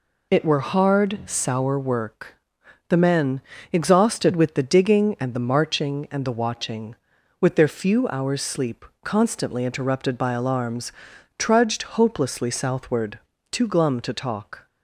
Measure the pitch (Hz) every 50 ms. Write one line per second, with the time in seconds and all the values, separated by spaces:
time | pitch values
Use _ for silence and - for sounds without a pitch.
0 | _ _ _ _ _ _ 190 180 - 165 147 139 131 - - 190 190 196 196 202
1 | 208 196 214 202 - - - - - 143 127 127 131 135 139 139 135 131 123 117
2 | 110 107 _ _ - - _ _ _ _ _ _ _ - - _ _ _ 180 170
3 | 175 175 175 165 147 131 131 135 _ - - - - _ - 175 147 - 185 180
4 | 208 233 - - - 165 180 165 165 147 _ 147 131 127 - 185 190 214 214 208
5 | 208 214 - _ 131 127 117 123 120 120 131 147 156 151 - - 156 143 143 143
6 | 147 - - 143 131 131 120 110 117 117 117 - - - 113 110 110 107 120 _
7 | _ _ _ _ _ _ _ _ - 175 - - 156 143 - - - 190 208 240
8 | 262 - - 135 135 135 139 139 - - - - 135 117 113 _ - - _ _
9 | _ - - 214 233 220 - - 151 - 107 123 123 127 120 - 127 131 135 127
10 | - 139 127 117 131 123 123 120 123 131 131 127 120 117 117 120 - - - -
11 | - - - - _ _ _ - - - 220 226 240 220 - - - - - -
12 | 226 226 226 - 139 123 - - 123 120 - - - 127 131 127 - - 127 117
13 | 110 104 - - _ _ _ _ _ _ - - 240 208 190 170 160 151 131 120
14 | - - 117 - - 127 110 101 - _ - - _ _ _ _